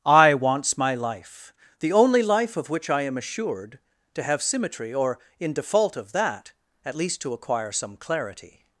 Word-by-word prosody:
I 155 Hz, +1 st, +10 dB
wants 135 Hz, +1 st, +1 dB
my 130 Hz, -1 st, +1 dB
life, 115 Hz, -2 st, -9 dB, 0.3 s
the 160 Hz, +2 st, -1 dB
only 245 Hz, +3 st, +7 dB
life 220 Hz, 0 st, +1 dB
of 155 Hz, -, -5 dB
which 160 Hz, +1 st, -4 dB
I 140 Hz, -1 st, +1 dB
am 135 Hz, -2 st, -4 dB
assured, 125 Hz, -, -7 dB, 0.4 s
to -, -, -5 dB
have 145 Hz, -1 st, -1 dB
symmetry 125 Hz, -, -2 dB
or, 130 Hz, -2 st, -1 dB, 0.2 s
in 160 Hz, -3 st, -4 dB
default 200 Hz, +8 st, +1 dB
of 100 Hz, -, -10 dB
that, -, -, -2 dB, 0.3 s
at -, -, -8 dB
least 175 Hz, +2 st, -3 dB
to -, -, -5 dB
acquire 115 Hz, -2 st, -4 dB
some 100 Hz, 0 st, -4 dB
clarity. 160 Hz, -, -7 dB
145 Hz, 175 wpm, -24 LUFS, 125-170 Hz, 0.4 s, I